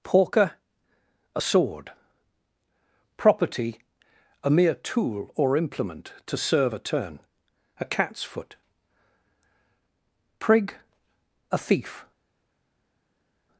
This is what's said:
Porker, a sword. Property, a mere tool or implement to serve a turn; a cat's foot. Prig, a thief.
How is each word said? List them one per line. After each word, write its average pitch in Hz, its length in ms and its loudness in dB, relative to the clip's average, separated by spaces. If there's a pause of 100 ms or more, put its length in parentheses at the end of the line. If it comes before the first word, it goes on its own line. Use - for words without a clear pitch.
Porker, 190 500 2 (800)
a - 60 -2
sword. 98 520 0 (1300)
Property, 135 640 2 (600)
a 143 80 0
mere 160 240 4
tool 110 640 -4
or 139 220 2
implement 107 560 -6 (120)
to 127 120 -6
serve 135 360 0
a 107 60 -8
turn; 95 400 -6 (600)
a - 60 -4
cat's - 360 -4
foot. - 360 -12 (1800)
Prig, 220 320 2 (760)
a - 80 -2
thief. - 480 -2 (1500)